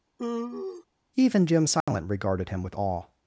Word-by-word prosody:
Even 240 -9 +5
Jim 165 -2 +4
Silent 150 - +1
regarded 95 -2 -2
him 95 -3 -5
with 95 - -9
awe. 95 -3 -3
100 Hz, 130 wpm, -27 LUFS, -, -, Even